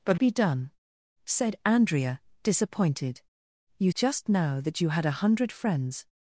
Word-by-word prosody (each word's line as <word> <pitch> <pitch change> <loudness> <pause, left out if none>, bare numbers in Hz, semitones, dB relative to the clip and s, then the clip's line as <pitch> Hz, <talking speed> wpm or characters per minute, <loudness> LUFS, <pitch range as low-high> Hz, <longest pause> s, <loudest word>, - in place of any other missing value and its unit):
"But 190 -3 +2
be 250 +3 +4
done?" 145 - 0 0.5
said 225 -7 0
Andrea, 155 - +3 0.2
disappointed. 170 - 0 0.6
"You 190 -2 +2
just 255 - 0
now 160 -10 +1
that 155 +5 -4
you 170 -2 +1
had 160 +1 0
a 150 - -1
hundred 220 +2 +2
friends." 135 - -3
180 Hz, 145 wpm, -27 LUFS, 140-220 Hz, 0.6 s, be